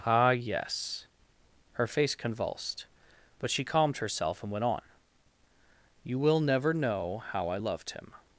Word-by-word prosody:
"Ah, 115 Hz, +2 st, +7 dB
yes!" 120 Hz, -3 st, -2 dB, 0.7 s
Her 120 Hz, -, +1 dB
face 145 Hz, +3 st, +2 dB
convulsed, 115 Hz, -2 st, -4 dB, 0.5 s
but -, -, -2 dB
she 140 Hz, -, +2 dB
calmed 155 Hz, 0 st, +3 dB
herself 110 Hz, +1 st, -1 dB
and 105 Hz, -, -6 dB
went 105 Hz, +3 st, -2 dB
on. 120 Hz, -, +1 dB, 1.2 s
"You 125 Hz, +1 st, -3 dB
will 155 Hz, +3 st, +5 dB
never 145 Hz, +1 st, +3 dB
know 135 Hz, -9 st, -1 dB
how -, -, -2 dB
I -, -, -2 dB
loved -, -, -4 dB
him. -, -, -14 dB
125 Hz, 145 wpm, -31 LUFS, 115-150 Hz, 1.2 s, Ah